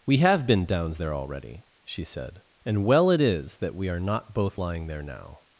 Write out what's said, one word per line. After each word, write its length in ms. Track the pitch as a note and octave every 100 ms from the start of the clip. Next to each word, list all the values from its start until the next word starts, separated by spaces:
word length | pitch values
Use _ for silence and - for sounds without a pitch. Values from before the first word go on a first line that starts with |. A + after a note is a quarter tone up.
"We 120 | - C3+
have 300 | F3+ F#3+ B2
been 180 | G#2
downs 340 | F2+ F#2 E2 D#2
there 160 | D#2+
already," 520 | D2 C2+ C#2 A1 D2 _ _
she 200 | - -
said, 380 | D#2 - B1 F2+ _ _
"and 200 | - G#2
well 240 | G2+ C#3+ F#3
it 100 | E3+
is 360 | C#3 F2 C#2+ -
that 180 | F2+
we 140 | D#2 F#2+
are 100 | F2
not 340 | F#2+ A2 -
both 280 | - G2 -
lying 300 | F2 E2+ D#2+
there 140 | D2+
now." 400 | D2 A#1+ G1+ - _